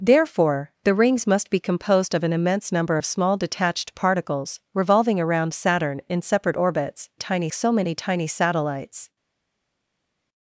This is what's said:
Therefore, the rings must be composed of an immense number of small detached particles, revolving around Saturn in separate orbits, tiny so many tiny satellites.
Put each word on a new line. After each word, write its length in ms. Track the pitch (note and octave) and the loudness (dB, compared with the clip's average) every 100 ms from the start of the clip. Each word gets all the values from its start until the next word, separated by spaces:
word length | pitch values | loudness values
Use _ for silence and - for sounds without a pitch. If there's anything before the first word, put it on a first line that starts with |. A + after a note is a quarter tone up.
Therefore, 680 | G3 C#4+ D#4+ - D#3+ C#3 C#3+ _ | 6 4 4 2 2 2 -6 _
the 120 | G3+ | 0
rings 320 | G3 A#3+ B3+ A3 | 4 4 2 2
must 240 | G3 - | 0 0
be 80 | F#3 | -2
composed 560 | - F3 - F#3+ F#3 | 0 -4 2 2 2
of 80 | F3 | -2
an 100 | E3 | 0
immense 380 | E3 E3+ G3 - | 0 0 -2 -2
number 260 | F3 E3+ | -2 0
of 100 | D#3 | -2
small 300 | - - F3+ | -2 -2 0
detached 600 | G3 F3 - F3+ - - | 0 -4 -2 -2 -2 -10
particles, 640 | - F#3 F#3+ - C#3+ C3+ - _ | -2 0 0 -2 -6 -6 -12 _
revolving 460 | F#3+ F#3 G3+ A#3 G3 | -2 4 4 4 0
around 340 | E3 E3 D#3+ | 0 0 -2
Saturn 460 | - F#3+ F3 D3+ C#3 _ | -2 -2 0 -2 -6 _
in 140 | F3 | -4
separate 340 | - G3+ F3+ | 0 0 0
orbits, 540 | - F3+ D#3 C#3+ - - | 0 0 0 -4 -8 -14
tiny 360 | _ - F#3 E3 | _ -4 -2 -2
so 200 | - A#3 | -2 0
many 200 | A3+ F3+ | 0 0
tiny 360 | D#3+ - F3+ D#3 | -4 -4 -2 -2
satellites. 840 | - E3+ E3+ D3 C#3 - - - _ _ _ _ _ _ _ _ _ _ _ _ _ | 0 0 0 -2 -6 -8 -12 -12 _ _ _ _ _ _ _ _ _ _ _ _ _